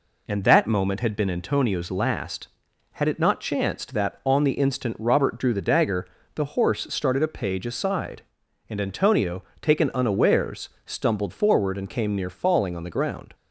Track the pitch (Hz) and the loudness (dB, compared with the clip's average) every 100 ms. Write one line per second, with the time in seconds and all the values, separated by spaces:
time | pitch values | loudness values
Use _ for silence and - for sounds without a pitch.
0 | _ _ - 101 104 165 202 104 98 98 | _ _ -4 0 6 6 6 0 2 0
1 | 120 104 95 87 - 143 123 92 85 92 | -2 0 0 -2 -2 0 2 0 -2 -2
2 | 123 92 73 - - _ _ _ _ - | -2 -2 -6 -12 -16 _ _ _ _ -4
3 | 147 147 170 208 - 285 135 82 - 107 | -2 2 0 0 -4 0 0 -2 -4 -2
4 | 101 - 135 139 143 - 139 131 120 - | -2 -2 0 2 2 2 0 0 -6 -4
5 | 113 139 139 - 131 101 95 151 131 92 | 0 2 2 0 0 0 2 2 2 -2
6 | - _ _ - 143 - 202 104 - - | -6 _ _ -6 -4 0 0 0 -6 -2
7 | 135 131 156 - 104 95 117 - 196 185 | 0 0 -2 -2 -4 -2 -4 -4 -4 -2
8 | 76 58 _ _ _ _ _ 104 98 - | -4 -10 _ _ _ _ _ -4 -4 0
9 | 202 190 90 90 - - - 156 147 131 | 2 4 0 -4 -10 -4 0 2 2 0
10 | 123 101 170 131 69 - - _ - - | 0 2 4 2 0 -6 -14 _ -14 -4
11 | 120 107 101 - 208 160 98 98 95 - | -2 0 -4 0 2 2 2 -2 -4 -2
12 | 107 101 92 - 185 170 95 87 87 113 | -2 -2 -4 -2 0 2 0 -4 -4 -2
13 | 147 90 - - _ | -2 -4 -12 -20 _